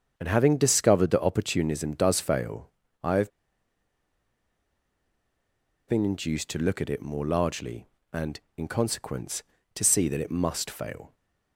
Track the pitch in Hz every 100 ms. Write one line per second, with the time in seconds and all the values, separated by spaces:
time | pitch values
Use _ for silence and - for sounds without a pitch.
0 | _ _ 85 107 139 143 139 - 120 98
1 | 90 - 90 107 - 95 78 73 76 73
2 | 92 87 - 69 57 53 - _ _ _
3 | 82 95 104 _ _ _ _ _ _ _
4 | _ _ _ _ _ _ _ _ _ _
5 | _ _ _ _ _ _ _ _ _ 117
6 | 104 95 82 78 - - 85 - - 71
7 | 67 73 73 85 87 - 62 58 - _
8 | _ 82 78 73 _ - 80 - 117 -
9 | - 65 57 - _ _ _ - - -
10 | 80 71 78 85 87 - - - 53 -
11 | - _ _ _ _